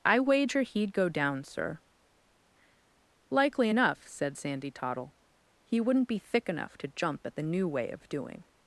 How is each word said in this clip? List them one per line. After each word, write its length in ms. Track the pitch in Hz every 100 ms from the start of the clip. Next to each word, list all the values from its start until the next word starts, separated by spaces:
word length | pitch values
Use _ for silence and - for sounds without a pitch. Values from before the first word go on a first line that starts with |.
"I 160 | - 233
wager 420 | 269 277 277 277
he'd 320 | 247 208 208
go 160 | 196 180
down, 340 | 156 143 135
sir." 360 | 143 - 82 160 _ _ _ _ _ _ _ _ _ _ _ _ _ _ _
"Likely 400 | 269 277 277 226
enough," 400 | 214 220 139 -
said 300 | - 143 139
Sandy 340 | 147 139 139
Toddle; 440 | - 127 127 139 _ _ _ _ _
"he 160 | _ 233
wouldn't 280 | 226 262 247
be 100 | 214
thick 300 | - 240 -
enough 300 | 151 - -
to 100 | 139
jump 380 | - 170 143 123
at 100 | -
the 60 |
new 260 | 156 180 185
way 220 | 139 117
of 180 | - -
doing." 360 | 147 - - - _